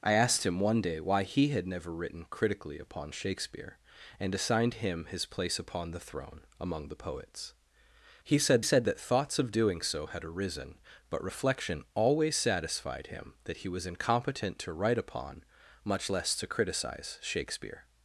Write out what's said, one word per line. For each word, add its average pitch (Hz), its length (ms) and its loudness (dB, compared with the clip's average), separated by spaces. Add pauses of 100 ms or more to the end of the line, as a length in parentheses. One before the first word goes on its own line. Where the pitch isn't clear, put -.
I 107 100 6
asked 117 320 6
him 90 140 2
one 107 220 4
day 80 180 0
why 95 240 2
he 139 260 4
had 98 180 0
never 87 260 -4
written 82 360 -6
critically 80 500 0
upon 73 320 -8
Shakespeare - 680 -6 (420)
and 95 140 0
assigned 117 420 2
him 87 300 -2
his - 220 -6
place - 320 -2
upon 85 320 -6
the 85 80 -8
throne - 420 -10 (180)
among 80 280 -4
the 76 80 -10
poets. - 580 -10 (680)
He 147 160 4
said 123 240 6
said 120 240 6
that - 140 2
thoughts - 400 2
of 123 120 2
doing 104 300 4
so 76 260 -2
had - 180 -8
arisen, 82 540 -4 (300)
but - 140 -2
reflection - 600 -2 (100)
always 147 420 4
satisfied 80 680 -2
him - 280 -12 (100)
that 85 140 -6
he 98 100 -6
was 87 180 -4
incompetent 117 720 0
to - 140 -8
write 110 260 2
upon, 69 440 -8 (420)
much 98 260 0
less 92 260 0
to - 100 -4
criticize, - 760 -2
Shakespeare. - 640 -6 (180)